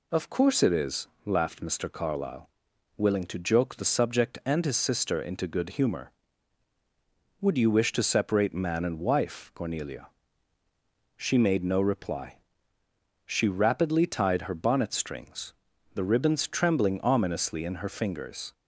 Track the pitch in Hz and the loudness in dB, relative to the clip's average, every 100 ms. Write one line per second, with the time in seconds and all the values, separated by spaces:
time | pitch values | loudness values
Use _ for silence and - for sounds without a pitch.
0 | _ 160 - - 277 262 107 85 69 - | _ -4 -2 2 2 4 4 4 0 -6
1 | - _ - 92 82 - 82 - 87 - | -12 _ -2 0 0 -4 -8 -6 -6 -4
2 | 82 73 65 65 - _ _ _ _ - | -4 -4 -6 -10 -18 _ _ _ _ 0
3 | 104 98 92 92 87 113 131 - - - | 0 2 -4 -8 2 2 2 -4 -2 0
4 | 120 120 117 - 131 156 160 120 - 120 | 2 2 0 -2 -2 0 0 -2 -2 -2
5 | - 82 65 92 90 90 85 - 135 76 | -2 -2 -4 -6 -4 -2 -4 -2 -2 -2
6 | 62 _ _ _ _ _ _ _ _ _ | -10 _ _ _ _ _ _ _ _ _
7 | _ _ _ _ 196 147 113 110 113 - | _ _ _ _ 0 4 4 4 2 0
8 | - 107 - 104 104 87 90 82 87 80 | 2 0 2 2 2 0 -2 -2 -2 -2
9 | 92 143 113 - - - 85 82 71 64 | 0 0 -2 -8 -18 -10 -6 -4 -6 -10
10 | - _ _ _ _ _ _ _ _ _ | -14 _ _ _ _ _ _ _ _ _
11 | _ _ - 131 107 95 90 95 98 98 | _ _ 0 2 4 2 0 2 2 0
12 | - 73 67 - _ _ _ _ _ _ | -4 -8 -8 -16 _ _ _ _ _ _
13 | _ _ - - 107 92 107 - 160 156 | _ _ -8 0 0 4 2 4 2 2
14 | 170 - 95 90 - 85 113 135 113 - | 0 2 2 2 -2 -2 0 2 0 -4
15 | - 65 - - - _ _ _ _ - | -6 -8 -10 -14 -14 _ _ _ _ -4
16 | 92 117 156 151 - - 175 156 101 95 | 2 2 4 0 -2 0 2 4 2 2
17 | 117 131 92 85 - 82 85 90 98 - | 2 2 2 -2 -4 -4 -6 -6 -8 -4
18 | 107 78 64 - - _ | -4 -4 -10 -12 -16 _